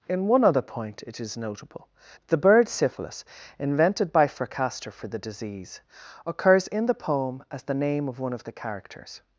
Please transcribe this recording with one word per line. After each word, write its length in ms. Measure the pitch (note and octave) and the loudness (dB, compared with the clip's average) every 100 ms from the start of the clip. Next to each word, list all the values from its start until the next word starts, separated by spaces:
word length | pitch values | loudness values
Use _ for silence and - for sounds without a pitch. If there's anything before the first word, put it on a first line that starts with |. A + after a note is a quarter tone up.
| - | -4
In 200 | F#3 G3 | -2 2
one 160 | B3+ | 6
other 180 | A3+ C3+ | 6 4
point 420 | - A#2+ G#2+ G2+ - | -2 -8 -8 -10 -14
it 120 | A2+ | -10
is 180 | A2 A#2 | -10 -8
notable. 500 | A2 G#2+ - - - _ - - _ | -8 -10 -14 -18 -20 _ -20 -20 _
The 100 | D#3+ | 4
bird 300 | F#3+ A3 A#3 | 6 6 4
syphilis, 560 | - C#3 - E2 - - - - _ | 0 -2 -2 -10 -12 -18 -20 -20 _
invented 520 | C#3+ C#3+ E3+ G3+ F3+ | -2 2 2 2 0
by 160 | E3 D3 | 4 2
Fracastor 640 | - B2 - B2+ - - | 0 -8 -2 -4 -4 -14
for 160 | - A2 | -12 -10
the 120 | G#2+ | -8
disease, 640 | A2+ G#2 A2 G2+ F2+ - _ - - - - | -8 -10 -10 -10 -14 -18 _ -20 -20 -12 -10
occurs 420 | - F#3+ F#3+ F#3 | 2 6 6 4
in 180 | G#3 A#3 | -2 -2
the 80 | |
poem 500 | A#3 - C#3 C3 C3 - | -2 -2 -2 -2 -6 -12
as 120 | C3 | -12
the 100 | - | -4
name 340 | C#3 C#3+ D3 C#3+ | -2 0 0 -4
of 120 | B2 | -4
one 140 | C3 | -6
of 100 | B2 | -6
the 80 | - | -10
characters. 720 | - A#2 G2+ - - - - _ | -10 -8 -8 -12 -18 -18 -20 _